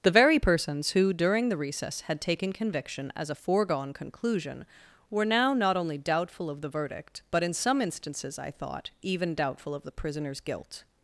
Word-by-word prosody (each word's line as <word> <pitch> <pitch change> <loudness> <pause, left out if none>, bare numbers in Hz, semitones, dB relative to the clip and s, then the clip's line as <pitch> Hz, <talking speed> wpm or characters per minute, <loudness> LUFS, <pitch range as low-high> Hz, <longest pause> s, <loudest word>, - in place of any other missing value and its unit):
The 190 - +7
very 275 - +10
persons 150 - +2
who 190 0 +5
during 200 +7 +3
the 200 - 0
recess 145 -1 -4
had 155 -2 -4
taken 185 +3 -1
conviction 145 -10 -4
as 155 -1 -5
a 150 - -3
foregone 160 -5 0
conclusion 190 -2 -4 0.5
were 210 0 +2
now 240 +5 +5
not 195 -7 +4
only 165 -5 -2
doubtful 165 +3 -1
of 145 0 -7
the 150 - -6
verdict, 150 -1 -7
but 170 0 +3
in 175 0 0
some 255 +10 +3
instances, 155 - -5
I - - -7
thought, - - -9
even 180 -2 -1
doubtful 145 -1 -3
of 145 - -8
the - - -11
prisoner's 150 -3 -6
guilt. - - -8
170 Hz, 185 wpm, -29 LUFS, 150-195 Hz, 0.5 s, very